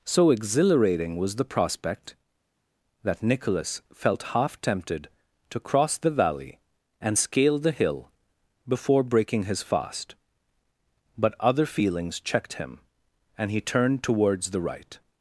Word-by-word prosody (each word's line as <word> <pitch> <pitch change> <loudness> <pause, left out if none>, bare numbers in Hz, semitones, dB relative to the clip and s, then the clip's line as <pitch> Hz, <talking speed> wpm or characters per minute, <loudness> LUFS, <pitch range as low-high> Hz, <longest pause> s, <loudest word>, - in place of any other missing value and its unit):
So 175 -3 +5
exhilarating 110 - +3
was 95 +3 -3
the 135 +3 -1
prospect, - - -3 0.9
that - - -3
Nicholas 125 +4 -1
felt - - -2
half - - -1
tempted - - -4 0.4
to - - -6
cross 145 +2 +2
the 165 - +1
valley 70 - -1 0.4
and 105 -1 +1
scale 145 +2 +4
the 165 +3 +1
hill 70 - -2 0.6
before 135 +2 +3
breaking 115 -3 +1
his 100 -1 -3
fast; - - -4 1.0
but 110 -1 +1
other 150 +5 +3
feelings 85 -7 -2
checked - - -2
him, 65 - -10 0.6
and 105 -2 -3
he 105 -1 -1
turned 125 +3 +1
towards 100 -6 +1
the 95 -2 -3
right. 85 - -8
110 Hz, 130 wpm, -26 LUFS, 95-135 Hz, 1.0 s, So